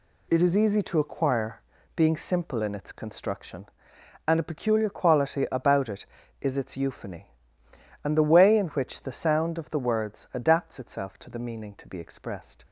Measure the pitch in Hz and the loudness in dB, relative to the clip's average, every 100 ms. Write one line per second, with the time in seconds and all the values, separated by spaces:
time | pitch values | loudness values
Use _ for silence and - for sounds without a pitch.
0 | _ _ _ 165 175 185 214 208 - 160 | _ _ _ 2 4 4 2 2 0 -2
1 | 147 - 151 123 110 - _ _ _ - | -2 -2 0 0 -2 -8 _ _ _ 0
2 | 160 160 - 180 165 120 107 101 - - | 2 2 0 -2 -2 -2 -2 -4 -8 -10
3 | 107 - - 98 - 92 101 _ _ - | -8 -6 -6 -6 -8 -12 -14 _ _ -20
4 | - - - 165 160 156 220 214 214 - | -20 -8 0 0 0 -4 0 2 0 2
5 | 175 151 139 - 135 127 139 143 120 - | 4 4 2 -2 -2 0 2 2 0 -8
6 | - - _ _ 139 135 131 135 139 - | -12 -20 _ _ -2 -2 -4 -2 -4 -4
7 | 101 92 - _ _ _ _ - - - | -12 -12 -16 _ _ _ _ -20 -20 -8
8 | 147 151 156 165 196 220 175 - 127 - | 0 2 6 8 8 4 0 -4 -4 -6
9 | - - 165 151 165 160 151 147 123 113 | -4 -2 0 0 0 -6 -4 -2 0 -2
10 | 107 - - 123 123 165 - - 120 - | -2 -8 -8 -2 4 2 2 -8 -6 -6
11 | 98 - - 117 120 113 107 104 - 90 | -8 -10 -12 -8 -8 -8 -10 -14 -10 -10
12 | 82 - 123 101 - - - | -8 -8 -6 -8 -10 -16 -16